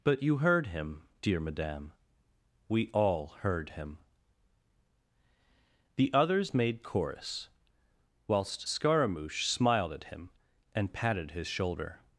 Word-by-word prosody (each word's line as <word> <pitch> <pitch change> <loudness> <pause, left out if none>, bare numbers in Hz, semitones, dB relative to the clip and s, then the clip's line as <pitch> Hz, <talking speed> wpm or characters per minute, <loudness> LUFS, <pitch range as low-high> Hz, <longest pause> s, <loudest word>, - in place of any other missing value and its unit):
"But 140 -2 +3
you 150 0 +4
heard 175 +1 +4
him, 80 -1 -8
dear 95 -5 +1
madame. 75 -1 -6 0.7
We 110 +1 +1
all 95 -8 +2
heard 85 -2 -4
him." 75 0 -11 2.0
The 135 +1 +3
others 185 +8 +4
made 115 -2 +1
chorus, - - -4 0.8
whilst 100 -2 -1
Scaramouche 100 - +1
smiled 115 -9 +3
at - - -11
him, 85 +2 -14 0.4
and 100 -4 -2
patted 95 -10 -1
his 85 -2 -7
shoulder. 90 -3 -4
100 Hz, 115 wpm, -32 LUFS, 80-130 Hz, 2.0 s, you